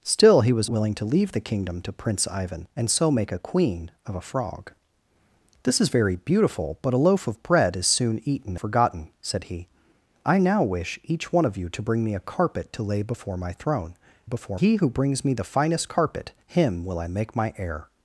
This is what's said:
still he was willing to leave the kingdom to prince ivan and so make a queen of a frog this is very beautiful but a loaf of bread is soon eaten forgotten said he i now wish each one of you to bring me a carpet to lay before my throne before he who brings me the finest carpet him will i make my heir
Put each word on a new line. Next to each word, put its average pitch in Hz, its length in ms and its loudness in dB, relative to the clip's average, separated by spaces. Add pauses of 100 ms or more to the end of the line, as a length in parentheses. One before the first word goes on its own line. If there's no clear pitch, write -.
still - 380 8
he 123 120 4
was 110 160 0
willing 107 260 0
to 107 100 -6
leave 185 260 0
the - 100 -4
kingdom 90 400 -4
to - 120 -10
prince - 340 -4
ivan 90 400 -6 (100)
and - 140 -2
so 160 200 2
make 117 200 0
a 92 80 -6
queen 92 520 -2 (140)
of 95 100 -8
a 90 60 -6
frog - 520 -8 (880)
this - 180 2
is 180 80 4
very 101 280 4
beautiful 92 680 0
but 127 100 2
a 127 60 2
loaf 185 280 4
of 104 140 -6
bread 113 340 4
is 90 120 -2
soon 113 360 0
eaten 107 360 -4
forgotten 104 540 0 (120)
said - 240 -6
he 87 220 -10 (560)
i 170 140 4
now 190 240 4
wish 90 400 -2
each - 300 -6
one 170 140 4
of 101 120 -2
you 90 120 -4
to - 120 -8
bring 113 220 0
me 110 100 -2
a 95 140 -6
carpet 156 460 -2
to 113 100 -6
lay 104 180 -2
before 104 360 -6
my 90 160 -6
throne 90 420 -4 (280)
before 117 360 -8
he 208 220 2
who 185 120 2
brings 135 380 -2
me 135 80 2
the 98 100 -4
finest 156 460 0
carpet - 420 -2 (140)
him 95 400 2
will 92 120 -4
i 85 100 -6
make 101 280 -4
my 113 220 0
heir 82 300 -8 (160)